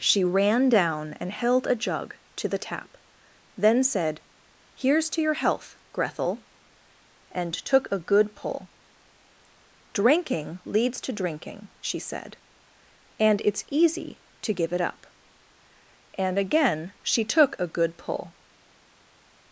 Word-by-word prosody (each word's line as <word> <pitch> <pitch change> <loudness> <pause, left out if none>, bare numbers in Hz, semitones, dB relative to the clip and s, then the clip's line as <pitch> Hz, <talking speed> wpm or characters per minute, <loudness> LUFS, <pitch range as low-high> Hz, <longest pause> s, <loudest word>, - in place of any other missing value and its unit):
She 195 - +5
ran 200 +8 +3
down 160 -10 +2
and 180 - -5
held 240 +5 +1
a - - +3
jug 225 0 -4 0.2
to - - -1
the - - -2
tap, - - -9 0.6
then 220 +5 +4
said, 170 - +2 0.5
'Here's 310 +4 +2
to 325 - 0
your 310 -1 +2
health, 320 - -2 0.2
Grethel,' - - -2 0.9
and 175 -2 -4
took 270 +9 +2
a 195 - 0
good 205 +4 +3
pull. - - -7 1.2
'Drinking 210 - +2
leads 240 +4 +1
to - - -4
drinking,' 195 +1 -6
she - - -3
said, - - -3 0.8
'and 215 -1 +4
it's 210 0 +3
easy 335 +3 +1 0.2
to 215 - -1
give 170 -2 -2
it 180 - 0
up,' 175 - -3 1.1
and 190 0 -1
again 195 - +1
she 225 -2 +2
took 300 +3 +5
a 180 - +1
good 165 0 -1
pull. - - -7
210 Hz, 130 wpm, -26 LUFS, 180-255 Hz, 1.2 s, She